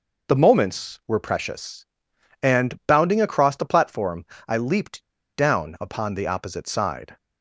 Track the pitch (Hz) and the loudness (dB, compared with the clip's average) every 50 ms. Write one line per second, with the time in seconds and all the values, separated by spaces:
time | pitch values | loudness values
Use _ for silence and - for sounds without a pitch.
0 | _ _ _ _ _ - 143 131 151 202 254 180 107 95 - - - - - _ | _ _ _ _ _ 0 2 6 6 6 6 6 4 0 -2 -8 -12 -14 -16 _
1 | _ - 113 104 - - 95 80 - - - - - - - - _ _ _ _ | _ -4 -4 -4 -2 -2 -4 -4 -4 -8 -10 -12 -12 -16 -16 -18 _ _ _ _
2 | _ _ _ _ _ _ _ _ - 135 127 123 127 123 - - _ - 151 151 | _ _ _ _ _ _ _ _ 0 2 2 2 2 0 -4 -6 _ 2 4 4
3 | 165 175 208 220 214 - - - 143 139 135 - 135 - - 170 156 - - 120 | 4 2 2 0 0 0 2 2 2 2 2 -2 -4 0 2 2 2 0 -4 -6
4 | 101 90 85 87 85 _ - - - - 113 117 120 127 175 208 170 - - - | -4 -4 -6 -8 -12 _ -20 -20 -6 -4 -2 -2 0 -2 -2 -2 -4 -6 -16 -20
5 | _ _ _ _ _ _ _ - 143 151 131 92 78 80 80 - 101 98 - - | _ _ _ _ _ _ _ 0 0 2 2 0 -2 -8 -10 -12 -12 -10 -6 -6
6 | 110 104 98 92 98 85 92 92 - 98 - 87 - - - 113 104 92 71 62 | -6 -4 -4 -4 -4 -4 -4 -4 -6 -8 -10 -10 -10 -6 -4 -2 -2 -2 -4 -8
7 | - - - _ _ _ _ _ | -14 -18 -20 _ _ _ _ _